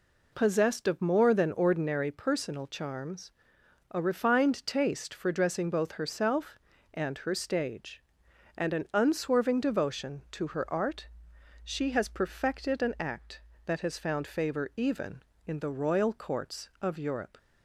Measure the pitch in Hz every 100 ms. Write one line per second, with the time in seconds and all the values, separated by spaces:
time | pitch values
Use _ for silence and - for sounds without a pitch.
0 | _ _ _ - 220 196 220 240 196 165
1 | 175 190 233 208 160 - 180 165 151 147
2 | 143 - - 285 - 143 139 - 147 131
3 | 139 185 - _ _ _ _ _ _ 180
4 | 170 185 233 247 277 247 - 277 277 131
5 | - - 185 170 180 180 175 165 160 -
6 | 156 - 214 277 - - _ _ _ -
7 | 147 139 - 185 - 180 139 110 - -
8 | _ _ _ _ - - 165 165 165 202
9 | 254 320 - 247 240 254 277 202 143 -
10 | 135 143 - - 160 - - 160 226 -
11 | - - - - - - - - 269 247
12 | 214 - - - 262 269 - 262 240 -
13 | 156 113 - - - - - 165 175 -
14 | 170 147 147 - 156 147 143 - 254 247
15 | - 131 _ _ - 156 151 135 147 180
16 | 220 - - 127 - - - _ 190 160
17 | 147 127 95 - _ _